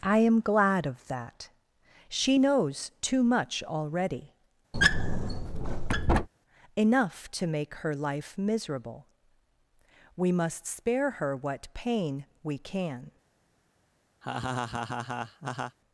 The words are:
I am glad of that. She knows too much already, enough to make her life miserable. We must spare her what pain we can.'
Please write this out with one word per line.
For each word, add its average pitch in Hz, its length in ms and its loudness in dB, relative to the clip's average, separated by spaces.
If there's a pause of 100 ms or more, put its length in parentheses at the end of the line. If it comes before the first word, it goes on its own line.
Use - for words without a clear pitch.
I 202 160 4
am 226 200 6
glad 196 480 2
of 127 220 -8
that. 123 420 -10 (580)
She 269 300 2
knows 262 540 2 (100)
too 262 200 2
much 240 400 2
already, 156 720 -4 (2500)
enough 220 560 2
to - 140 -4
make 151 300 -4
her 156 180 -2
life 143 420 -4
miserable. 175 680 -4 (1080)
We 180 160 2
must 170 340 0
spare 262 460 -2
her 139 240 -4
what 139 380 -6
pain 165 520 -2 (160)
we 147 160 -4
can.' 151 540 -8 (2750)